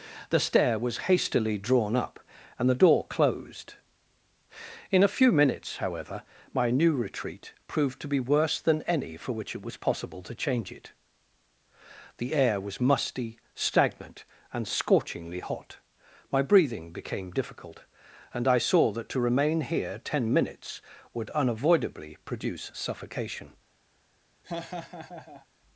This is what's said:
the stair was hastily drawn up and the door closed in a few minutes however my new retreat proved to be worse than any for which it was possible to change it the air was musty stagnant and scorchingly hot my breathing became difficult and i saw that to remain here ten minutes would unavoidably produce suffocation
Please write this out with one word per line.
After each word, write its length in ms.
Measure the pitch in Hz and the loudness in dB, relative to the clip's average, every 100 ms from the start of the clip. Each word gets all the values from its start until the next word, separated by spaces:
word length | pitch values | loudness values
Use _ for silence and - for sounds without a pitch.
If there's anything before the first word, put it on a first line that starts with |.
| - - - | -18 -18 -2
the 100 | 156 | 0
stair 400 | - 233 139 110 | 2 4 4 2
was 300 | 120 113 - | -2 -4 2
hastily 480 | 185 - 131 110 104 | 2 2 0 0 -2
drawn 380 | 101 127 104 | 2 4 4
up 240 | 120 - - _ - - - | 0 -2 -10 _ -20 -20 -2
and 120 | 127 | 0
the 100 | 127 | 6
door 260 | 180 123 - | 6 6 0
closed 680 | - 143 82 71 - - - _ _ _ _ _ _ _ - - - - | 2 2 2 -10 -16 -18 -20 _ _ _ _ _ _ _ -18 -16 -16 2
in 140 | 185 | 4
a 100 | 196 | 4
few 180 | - 262 | 6 6
minutes 460 | 156 143 90 - - | 6 4 2 -8 -6
however 460 | 98 85 78 101 - - - | -4 -4 -6 -10 -12 -20 -6
my 180 | 135 123 | -2 0
new 260 | 127 165 143 | 4 2 2
retreat 580 | 104 - 92 92 - _ - | -4 -4 -8 -10 -16 _ -6
proved 340 | - 143 - | -2 -2 -2
to 60 | 143 | -4
be 120 | 139 | -2
worse 400 | 123 147 156 - | 2 2 2 0
than 220 | - 156 | 2 2
any 320 | - 165 80 80 | 0 -2 -2 -8
for 160 | - | -6
which 220 | 110 104 | -6 -6
it 80 | 107 | -8
was 160 | 107 - | -10 -2
possible 440 | - 120 90 87 | -2 0 -4 -10
to 100 | 92 | -12
change 380 | 117 - 123 95 | -6 -2 -2 -4
it 200 | - - _ _ _ _ _ _ _ _ _ - - - - | -12 -18 _ _ _ _ _ _ _ _ _ -20 -20 -20 -8
the 160 | 123 | -2
air 260 | 151 127 101 | 2 2 2
was 200 | 101 - | -4 0
musty 580 | 127 135 - - 113 107 _ | 2 2 0 -6 -8 -8 _
stagnant 680 | - - 175 135 - - - - _ _ | -6 0 2 2 -2 -16 -16 -20 _ _
and 160 | 120 113 | -6 -4
scorchingly 720 | - - 180 - 87 82 90 | -6 2 2 2 -10 -8 -8
hot 380 | - - - - _ _ _ - _ | -6 -8 -8 -20 _ _ _ -20 _
my 100 | 135 | 0
breathing 500 | 135 202 143 104 82 | 6 6 6 -4 -8
became 380 | 90 - 107 92 | -12 -6 -6 -4
difficult 540 | 92 - - 85 - - _ - - - | -4 -4 -10 -16 -16 -20 _ -20 -20 -10
and 140 | 120 123 | -2 2
i 100 | 127 | 2
saw 340 | - 175 123 | 4 4 4
that 180 | 104 110 | 0 -4
to 100 | 131 | -2
remain 420 | 120 123 151 160 | 2 2 2 0
here 380 | 139 160 90 101 | -2 -2 -4 -8
ten 340 | - 147 113 | -4 -2 2
minutes 480 | 147 - - - - - - - | 2 2 -6 -14 -16 -18 -20 -10
would 160 | 117 107 | -8 -4
unavoidably 880 | 156 131 110 147 165 117 - 78 76 - | 0 0 0 2 2 2 -6 -14 -14 -10
produce 460 | 110 120 85 - | -6 -4 -6 -10
suffocation 800 | - - 110 92 - 110 - 73 - _ _ _ _ _ _ _ _ - 170 165 175 156 165 151 170 151 143 _ _ _ | -10 -8 -8 -8 -8 -8 -8 -14 -20 _ _ _ _ _ _ _ _ -10 -10 -8 -10 -10 -16 -14 -16 -16 -20 _ _ _